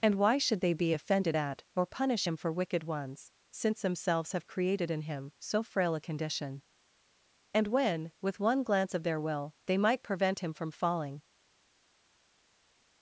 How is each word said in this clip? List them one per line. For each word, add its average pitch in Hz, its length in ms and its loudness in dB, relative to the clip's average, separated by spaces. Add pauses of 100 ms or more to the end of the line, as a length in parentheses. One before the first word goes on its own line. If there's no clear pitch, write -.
And 214 140 6
why 208 220 4
should 220 240 0
they 175 120 4
be 165 200 2
offended 175 440 2
at 143 300 -2 (100)
or 180 100 2
punish 254 420 0
him 165 120 0
for 165 160 -2
wicked 170 320 -2
ones, 143 480 -8 (180)
since - 320 -2
themselves 175 500 0
have 175 140 -4
created 180 440 0
in 156 120 -2
him 143 360 -8
so - 240 -2
frail 180 320 0
a 156 60 -2
condition, 151 640 -6 (920)
and 214 140 2
when, 190 420 0 (100)
with 190 200 -4
one 247 240 2
glance 196 280 2
of 165 120 -4
their 160 160 0
will, 151 340 -4 (120)
they 190 100 2
might 214 260 2
prevent 190 380 0
him 160 120 -4
from 160 200 -6
falling? 156 480 -2 (1800)